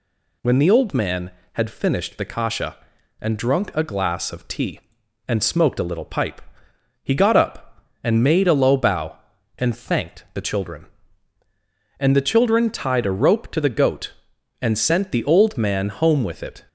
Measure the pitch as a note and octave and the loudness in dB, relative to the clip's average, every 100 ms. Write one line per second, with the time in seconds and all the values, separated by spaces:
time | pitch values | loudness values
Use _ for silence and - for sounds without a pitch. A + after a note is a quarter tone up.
0 | _ _ _ _ A#2+ B2+ D#3 A#3 A3+ C3 | _ _ _ _ 0 2 4 4 2 -2
1 | F#2 F2+ F2+ - _ - A2+ - F#3+ G2+ | -2 -2 -6 -12 _ -4 -4 -2 -2 -2
2 | - - G2+ - A2+ - D2+ - _ _ | -4 -8 -8 -4 -4 -4 -8 -8 _ _
3 | _ _ A2+ A2 A#2+ D#3 G3+ - D#3 G2 | _ _ -4 -2 0 0 -2 -4 -4 -2
4 | F#2 F2 - F2 - - A2+ - _ _ | -2 -4 -8 -10 -12 -6 -6 -6 _ _
5 | _ _ - A2+ - E3+ D3+ - F2 E2 | _ _ -4 -2 -2 2 0 0 -4 -6
6 | D#2 - G2 - - - _ _ _ _ | -6 -6 -6 -8 -20 -20 _ _ _ _
7 | - C#3 G3+ A3 G#2 - - - _ _ | -4 0 4 4 2 -4 -20 -20 _ _
8 | B2 A2+ C3 F3 F#3 D3 C3 C#3 A#2 F2 | 0 2 4 4 4 4 4 4 2 0
9 | D#2 - _ _ _ - B2 A2+ - E3 | -6 -12 _ _ _ -2 -2 -2 -4 -4
10 | E2 - - - - G2+ F2+ D2+ - _ | -4 -14 -12 -10 -4 -4 -4 -10 -16 _
11 | _ _ _ _ _ _ _ _ _ _ | _ _ _ _ _ _ _ _ _ _
12 | C3+ C#3 C3+ A3+ A#3+ A3+ A#3 - C3+ B2+ | 2 2 4 2 4 2 0 -4 -2 0
13 | G2 F#2+ C#3+ A3 - - C#3+ A#2 C3 D2+ | 0 2 2 2 -2 -2 -2 0 0 -2
14 | - - _ _ _ _ A#2 A2 - E3+ | -14 -16 _ _ _ _ -4 -2 0 -2
15 | G3 A#3 C#3+ F3 A3 - G#2+ G2 G2+ - | 0 -2 2 4 2 0 -2 0 -4 0
16 | E3 D3 G2 E2 C#2 - _ | 0 2 -2 -6 -10 -12 _